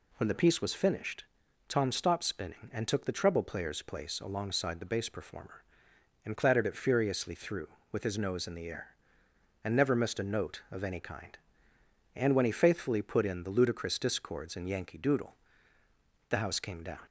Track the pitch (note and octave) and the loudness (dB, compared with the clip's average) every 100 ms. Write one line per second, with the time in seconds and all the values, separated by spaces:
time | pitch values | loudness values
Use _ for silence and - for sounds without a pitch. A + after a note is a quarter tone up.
0 | _ - A2 - E3+ - G#2 - G3 C#3 | _ -2 -2 4 4 4 -2 2 0 0
1 | - - - _ _ _ _ C#3+ C3 - | -6 -12 -16 _ _ _ _ 0 0 2
2 | F3+ E3+ - - F2+ - - A#2+ A2 C#3 | 0 0 -2 -6 -10 -10 -10 -6 0 0
3 | - - G3 D#3 G2 G2+ E2 D2+ - E2+ | 0 2 2 2 0 -4 -4 -6 -8 -10
4 | D2 - G2+ G2 G2+ - F2 E2+ F2+ A2+ | -6 -8 -6 -4 -4 -2 -4 -6 -2 -2
5 | A2 - - E2 - - _ _ _ _ | -2 -10 -12 -14 -14 -18 _ _ _ _
6 | _ _ G#2+ G#2+ C3+ B2 G#2 - - A#2+ | _ _ -8 2 6 6 2 0 2 4
7 | G#2+ F#2 - E2+ - G2 D#2 - _ G#2 | 2 -2 -6 -8 -6 -6 -6 -14 _ -4
8 | A#2 G2+ G2+ F2+ F2+ E2+ E2+ D#2 - _ | -2 0 -2 -2 -6 -8 -8 -10 -14 _
9 | _ _ _ _ _ _ A2 A#2+ C#3 A#2+ | _ _ _ _ _ _ 2 4 4 4
10 | A2+ - G2 G#2+ E2+ - - G2 F#2+ F2+ | 2 0 -2 0 -2 -6 -12 -6 -4 -6
11 | - D#2 E2+ - _ _ _ _ _ _ | -10 -14 -14 -20 _ _ _ _ _ _
12 | _ - C3+ C3+ B2 - E3+ E3 - A2 | _ 0 4 6 4 6 4 4 0 -2
13 | - A#2 G2+ F2+ F2 G#2 B2 A2+ F#2 - | 2 2 2 -2 0 4 4 4 -4 -2
14 | B2 - - D#2 E2 F#2 F2+ F#2+ F2 D#2+ | -2 -2 -6 -10 -8 -6 -4 -4 -6 -4
15 | C3 C#3 - _ _ _ _ _ _ _ | 0 0 -2 _ _ _ _ _ _ _
16 | _ _ _ A#2+ G#2+ - - E2+ E2+ D2 | _ _ _ 0 0 -2 -4 -8 -10 -12
17 | - | -14